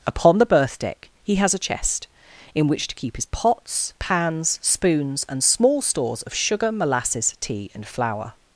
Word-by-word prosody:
Upon 170 +3 +5
the 240 - +6
berth 135 - +2
deck - - -8
he 205 - -1
has 195 -1 +3
a 195 - -4
chest, - - -2 0.5
in 155 -1 +2
which 150 - -1
to - - -8
keep 125 -4 -9
his 120 - -4
pots, 230 +1 -1
pans, 165 -3 0
spoons, 145 -6 +1
and 135 -1 -4
small 260 - +5
stores - - -1
of - - -14
sugar, 220 +1 0
molasses, 125 - 0
tea, 100 -2 -7
and 105 0 -13
flour. 115 0 -5
155 Hz, 175 wpm, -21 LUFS, 125-200 Hz, 0.5 s, the